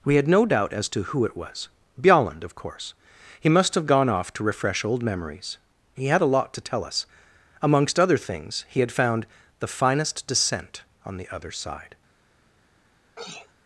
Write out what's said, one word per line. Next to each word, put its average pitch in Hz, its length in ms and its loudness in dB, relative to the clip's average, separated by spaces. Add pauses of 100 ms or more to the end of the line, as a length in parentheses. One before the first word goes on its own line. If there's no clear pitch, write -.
We 143 120 4
had 143 120 4
no 196 180 6
doubt 120 280 0
as 104 160 -4
to 101 140 -4
who 120 220 0
it - 120 -6
was - 320 -12 (300)
Bjaaland, 127 440 4
of 87 120 -14
course. - 380 -12 (460)
He 160 100 2
must 180 260 4
have 170 100 0
gone 135 240 4
off 90 240 -2
to - 100 -6
refresh 101 400 -2
old 120 200 -2
memories. 90 540 -6 (360)
He 131 140 -6
had 160 140 4
a 165 40 4
lot 135 280 0
to - 80 -10
tell 110 220 -6
us; - 220 -6 (560)
amongst 147 380 4
other 175 180 4
things, 90 500 -8
he - 140 -2
had 120 120 0
found 113 340 0 (340)
"the 110 80 -6
finest 139 580 0
descent" - 580 -4 (200)
on 95 140 -10
the 90 120 -12
other 82 220 -10
side. - 440 -12 (1700)